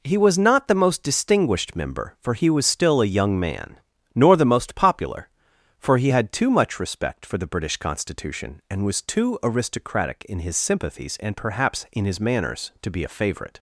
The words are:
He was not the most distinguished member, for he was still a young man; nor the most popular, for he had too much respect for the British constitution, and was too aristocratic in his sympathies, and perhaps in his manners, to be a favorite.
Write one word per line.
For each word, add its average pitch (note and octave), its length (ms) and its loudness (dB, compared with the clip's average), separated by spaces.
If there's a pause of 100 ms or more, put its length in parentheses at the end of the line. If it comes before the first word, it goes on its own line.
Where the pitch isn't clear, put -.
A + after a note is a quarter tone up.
He F3 140 0
was G3+ 220 6
not B3 280 4
the G#3 80 4
most F#3 280 2
distinguished D3 720 0
member, C2 460 -6
for A#2+ 120 -2
he E3 160 2
was D3+ 160 2
still D3+ 380 2
a G2 120 0
young G2+ 240 2
man; D2+ 380 -6 (380)
nor D#3 200 10
the D3+ 140 4
most A#2+ 240 2
popular, - 560 -2 (480)
for C3 220 2
he C3+ 100 2
had B2+ 240 2
too B3 180 0
much F3+ 300 2
respect - 460 -8
for - 120 -6
the F2 120 -4
British D#2 260 -4
constitution, - 920 -8
and G2+ 160 -2
was G2 160 -2
too A#3+ 420 -2
aristocratic A2+ 840 -4
in F#2 100 -6
his E2+ 160 -6
sympathies, - 640 -6
and G#2 160 -6
perhaps A#2 560 -4
in G#2+ 140 -2
his F#2 140 -4
manners, G#2+ 520 -2 (100)
to - 80 -6
be E2 140 -4
a - 60 -8
favorite. - 500 -6 (180)